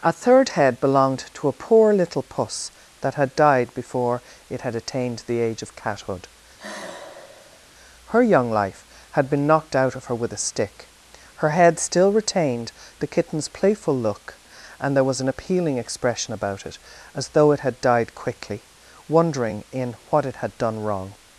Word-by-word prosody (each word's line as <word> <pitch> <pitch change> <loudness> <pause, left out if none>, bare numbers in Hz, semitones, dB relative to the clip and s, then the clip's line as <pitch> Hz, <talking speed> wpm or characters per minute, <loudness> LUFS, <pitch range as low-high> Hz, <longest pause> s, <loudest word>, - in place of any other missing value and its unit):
A 165 - +4
third 255 +7 +5
head 135 -7 +2
belonged 135 -2 +2
to 145 - -3
a 135 - +1
poor 220 -2 +5
little 170 -8 0
Puss - - -5 0.3
that 135 0 -2
had 140 -2 -1
died 145 -6 +5
before 125 -1 -3 0.3
it 130 - -8
had 125 -3 -6
attained 120 0 -5
the 120 -1 -2
age 115 -2 -2
of - - -13
cathood; - - -8 1.8
her 230 +2 +3
young 155 - +4
life 100 -4 -2 0.2
had 145 -3 +1
been 145 0 0
knocked 155 -1 +3
out 130 -1 +2
of 130 0 -13
her 125 - -4
with 115 -2 -5
a 105 - -10
stick: - - -4 0.5
her 155 - 0
head 170 0 +6
still 185 +4 +4
retained 155 - 0 0.3
the 150 - -2
kitten's 155 0 -3
playful 195 -8 0
look, 105 -4 -5 0.4
and 140 0 -2
there 135 -1 +4
was 130 0 -1
an 135 - -1
appealing 160 +1 -1
expression 120 0 -3
about 100 -1 -6
it - - -14 0.4
as - - -5
though 150 -1 +6
it 145 - -2
had 125 -3 -4
died 120 -3 +2
quickly, - - -9 0.4
wondering 140 -10 +1
in 125 -2 -5 0.2
what 150 -2 +2
it 130 - -7
had 115 -5 -8
done 110 -3 -2
wrong. 100 -2 -6
135 Hz, 170 wpm, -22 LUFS, 120-155 Hz, 1.8 s, head